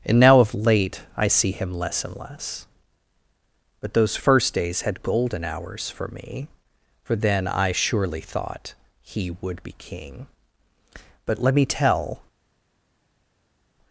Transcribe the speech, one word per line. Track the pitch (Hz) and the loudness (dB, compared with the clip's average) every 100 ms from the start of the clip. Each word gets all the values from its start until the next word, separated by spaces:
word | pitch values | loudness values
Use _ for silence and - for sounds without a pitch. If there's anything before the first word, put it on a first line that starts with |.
And | - 117 | 4 6
now | 127 131 | 10 8
of | 113 | 6
late | - 113 107 95 - - | 2 2 2 2 -6 -12
I | - 104 | -2 0
see | - 98 | 2 0
him | - 92 | -2 -6
less | 87 87 - | -4 -4 -6
and | 95 | -8
less, | - - 147 - - - _ _ _ _ _ _ _ _ _ _ _ | -10 -14 -12 -12 -12 -16 _ _ _ _ _ _ _ _ _ _ _
But | 107 | 0
those | 117 110 | 2 2
first | - - 131 - | 2 4 4 2
days | 95 85 87 | -2 -4 -4
had | 110 98 | -4 -4
golden | - 107 123 82 | -2 0 -2 -4
hours | 82 80 90 104 - | -6 -8 -10 -10 -12
for | - 95 | -8 -10
me, | - - 113 147 _ _ _ _ _ | -10 -10 -10 -12 _ _ _ _ _
For | - | -4
then | 110 110 98 92 | 0 2 2 0
I | 95 95 | 0 0
surely | 90 - 110 95 78 | 0 -2 0 -2 -4
thought | - - - - - - _ _ | -6 -8 -6 -10 -14 -20 _ _
he | - 110 90 87 | -10 -6 -6 -6
would | 92 87 | -8 -8
be | - | -12
king. | - - 87 73 69 139 _ _ _ _ _ _ - - _ | -14 -14 -14 -12 -14 -18 _ _ _ _ _ _ -20 -20 _
"But | - 110 | -6 0
let | 127 | 2
me | 135 | 4
tell | 131 - 139 82 76 - _ _ _ _ _ _ _ _ _ _ _ _ _ _ _ _ _ | 2 2 2 2 -2 -10 _ _ _ _ _ _ _ _ _ _ _ _ _ _ _ _ _